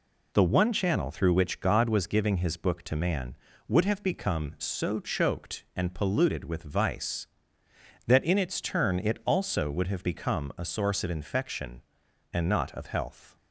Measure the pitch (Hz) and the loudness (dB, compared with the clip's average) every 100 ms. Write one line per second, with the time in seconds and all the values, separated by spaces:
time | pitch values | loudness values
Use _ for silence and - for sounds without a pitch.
0 | _ _ _ - 90 123 220 - 180 127 | _ _ _ 2 4 4 2 2 0 0
1 | 67 - 92 87 92 - 92 104 117 107 | -2 2 4 4 2 0 2 2 4 0
2 | 95 107 104 95 87 - 92 85 - 76 | 2 0 2 0 0 0 -2 -2 -4 -2
3 | 87 76 64 - _ - - 117 185 202 | 0 -2 -4 -10 _ -20 0 2 2 0
4 | 190 - 101 80 73 - - - - 107 | -2 -2 0 0 -2 -6 -10 -4 -4 -4
5 | - - 165 90 - - _ - 90 - | -6 0 0 0 -8 -14 _ -4 -4 0
6 | 98 107 165 78 65 82 73 90 104 58 | 0 4 2 2 -4 -6 -2 -2 -2 -2
7 | - - - _ _ _ _ _ - - | -8 -8 -12 _ _ _ _ _ -20 -12
8 | - 127 151 196 180 - - 180 117 90 | 4 4 6 0 0 -6 -4 0 2 2
9 | 104 - - 156 190 - 73 76 92 95 | 0 -2 0 0 0 -2 0 0 -2 0
10 | 92 82 - 92 71 - 85 - 101 101 | -2 -2 -2 -2 -4 -6 -8 -2 -2 -2
11 | 87 82 76 131 - - 64 60 _ _ | -2 -4 -2 -6 -4 -8 -8 -10 _ _
12 | _ _ _ 87 85 101 69 - - 87 | _ _ _ 0 2 2 0 -6 -6 -4
13 | 60 - - _ _ | -4 -10 -20 _ _